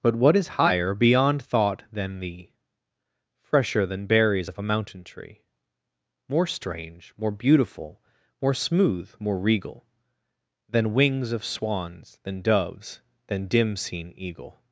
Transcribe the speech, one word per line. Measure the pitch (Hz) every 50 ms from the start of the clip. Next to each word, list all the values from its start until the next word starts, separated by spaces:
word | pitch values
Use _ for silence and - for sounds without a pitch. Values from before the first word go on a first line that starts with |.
But | - 120 113
what | 117 123 143 165
is | 202 175 - - -
higher | 151 175 127 90 87 92 101
beyond | 101 117 117 120 127 135 143 143 143
thought | - _ - 117 107 101 98 - - _
than | 107 107 95 95 95 95
thee? | 92 90 85 87 92 _ _ _ _ _ _ _ _ _ _ _ _ _ _ _ _ _ _ _
Fresher | _ _ - 143 123 - - 113 98
than | 90 95 95 101
berries | 98 110 113 113 107 101 95 87
of | 85 82
a | - 101
mountain | 107 107 107 104 - - 92 87
tree? | - - - - - - _ _ _ _ _ _ _ _ _ _ _ _ _ _ _ _ _ _
More | - 131 160 180
strange, | 170 - - - 92 85 85 82 82 85 85 - - _
more | - 107 110
beautiful, | 104 104 117 131 156 147 120 - - - 78 76 76 _ _ _ _ _ _ _ _ _
more | - 135 135
smooth, | - - - 165 180 202 139 95 87 90 - _ _
more | 104 104 101 92
regal, | 95 107 113 104 - - - - _ _ _ _ _ _ _ _ _ _ _ _ _ _ _ _ _ _
Than | 107 117 110 110 104
wings | 127 143 139 135 135 127 113
of | 117 110 -
swans, | - - - - 107 107 95 87 85 87 87 - - - _ _
than | 98 95 95
doves, | 90 110 110 101 87 90 85 92 98 - - - _ _ _ _ _
than | _ 101 95 98
dim | 95 113 117 117 110 104
seen | 95 - - 92 85 82 87 -
eagle? | - 92 90 82 - 65 - - _ _ _